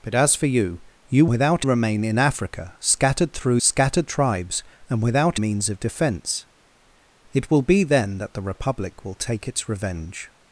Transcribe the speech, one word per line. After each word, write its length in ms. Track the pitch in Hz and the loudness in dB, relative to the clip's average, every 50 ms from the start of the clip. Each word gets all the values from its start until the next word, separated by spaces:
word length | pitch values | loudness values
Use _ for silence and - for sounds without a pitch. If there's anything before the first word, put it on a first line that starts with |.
But 140 | - 117 104 | -8 -2 0
as 200 | 123 143 147 - | 2 2 2 2
for 100 | - 160 | 2 0
you, 340 | 143 127 120 104 90 90 - - - _ _ _ | 2 2 2 0 0 -4 -8 -14 -20 _ _ _
you 180 | - 117 131 160 165 | 0 4 4 6 6
without 380 | 120 117 139 151 170 160 - | 4 2 2 2 2 0 2
remain 380 | 135 127 117 113 110 107 104 | 2 2 2 2 0 0 0
in 160 | 107 110 110 120 | 0 0 2 2
Africa, 580 | 135 139 - - 107 - - - 87 92 - _ | 2 2 0 -2 -8 -8 -8 -12 -12 -14 -16 _
scattered 540 | - - - - - 135 139 - 180 151 | -2 -2 0 2 2 0 2 0 -2 -2
through 240 | - - - 131 120 | -2 -4 0 2 2
scattered 540 | 120 - - - - 135 135 - 175 156 | 2 2 2 2 2 0 2 2 0 -2
tribes, 580 | - - - 143 127 107 90 90 87 - - - - - _ - - | 0 -2 0 0 0 0 -2 -4 -6 -8 -10 -10 -12 -20 _ -8 -4
and 140 | - 110 | -2 0
without 380 | 110 117 117 139 151 175 - | 0 2 2 2 2 2 2
means 340 | 107 107 107 104 101 98 110 | 0 0 0 0 -2 -2 -4
of 120 | 101 - | -4 -4
defence! 680 | - 113 - - 165 143 98 80 - - - - - _ _ _ _ _ _ _ _ _ _ _ _ _ _ _ _ - | -6 -6 -2 0 -2 -2 -2 -4 -6 -8 -8 -8 -10 _ _ _ _ _ _ _ _ _ _ _ _ _ _ _ _ -4
It 180 | - 139 - - | -4 -4 0 2
will 120 | 156 147 | 2 2
be 220 | 127 - 185 202 190 | 4 4 4 2 4
then 340 | 139 143 131 107 101 98 95 | 2 2 2 2 0 -4 -8
that 160 | 104 - _ | -8 -8 _
the 80 | 110 | -8
Republic 640 | 95 98 95 _ - 135 131 - 95 87 - - - | -8 -8 -8 _ -4 -4 -4 -4 -8 -10 -10 -12 -14
will 100 | 98 92 | -14 -10
take 340 | _ - - 117 107 - 139 | _ -6 -6 -6 -6 -6 -8
its 200 | - - - - | -8 -8 -6 -6
revenge! 640 | 110 95 104 95 90 82 80 87 95 - - - _ _ _ _ | -6 -6 -4 -6 -6 -6 -8 -10 -12 -14 -16 -18 _ _ _ _